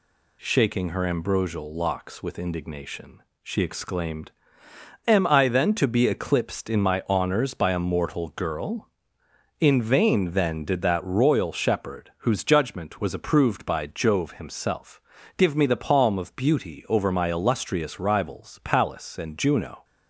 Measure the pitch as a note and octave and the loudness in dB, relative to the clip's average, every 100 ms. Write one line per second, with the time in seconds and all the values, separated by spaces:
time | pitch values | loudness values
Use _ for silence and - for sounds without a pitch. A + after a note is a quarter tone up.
0 | _ _ _ _ - - A2 G2+ F2+ F2+ | _ _ _ _ -2 2 2 0 -4 -2
1 | F2+ F2 E2+ F#2+ F2+ E2 D2+ D#2+ E2+ - | -2 -2 0 0 0 -4 -8 -2 -2 -2
2 | - - F2 E2+ F2+ D#2+ D#2 D2 C#2 - | -10 -10 -8 -6 -6 -6 -8 -12 -12 -14
3 | - - _ _ - - F2 - - F2+ | -16 -20 _ _ -6 -2 -2 -4 -6 -4
4 | E2 D#2 D#2 _ _ _ - - - - | -4 -6 -12 _ _ _ -20 -20 -20 -8
5 | - G#3 F3 C#3+ C3 A#2+ E3+ G#3+ C3 A#2 | 2 2 4 4 4 2 2 2 2 2
6 | A#2 G2 - C3+ A2+ - - A2 G2 F#2 | 2 0 0 0 0 -10 -2 2 2 0
7 | - F#2+ F#2 G2 C3 - F#2 F2+ F2+ F2 | 0 0 2 0 -2 0 0 2 0 0
8 | E2+ - E2 - E2+ D#2 A#2 A3 - _ | 0 -4 -8 -4 -4 -4 -6 -8 -12 _
9 | _ _ _ _ _ _ D3+ C3+ A2+ C3+ | _ _ _ _ _ _ 2 4 2 2
10 | A3 A#2 F2+ F#2 E2+ D#2+ D2+ F#2 F2+ F2 | 4 2 0 0 0 -2 -4 0 0 0
11 | F#2 F#2+ C3+ B2+ F2+ - - G#2 C#2+ C2+ | 0 2 4 4 0 -2 -2 -2 -4 -14
12 | - _ - G#2 - D3+ C3 F#2 D#2+ - | -18 _ -2 -2 4 2 2 -8 -10 -4
13 | G2+ F#2+ - D3+ C3 G2+ - D#2+ D2+ - | -4 -4 2 4 4 0 -4 -4 -4 0
14 | A2+ G2+ D#2 - D#2+ - G2 - - - | 2 2 -2 -10 -12 -6 -6 -6 -10 -20
15 | _ - - - F3+ D3 C#3 A#2+ - C#3+ | _ -20 -20 0 2 4 2 2 2 4
16 | A#2+ G2 F2+ - C3 D#3 F2 D#2+ - A2 | 4 2 -4 -2 0 0 -2 -14 0 2
17 | F#2+ F#2 F2 E2+ G2 C3+ - F2+ D#2 - | 2 2 0 2 0 0 -2 -4 -4 -4
18 | F#2+ G#2 E2 - - - - C3+ E2+ - | 0 0 -2 -10 -18 -18 0 0 0 -4
19 | - - D#2+ D#2 C#3 C#3 C#2 - _ _ | -14 -10 -10 -2 0 0 -2 -12 _ _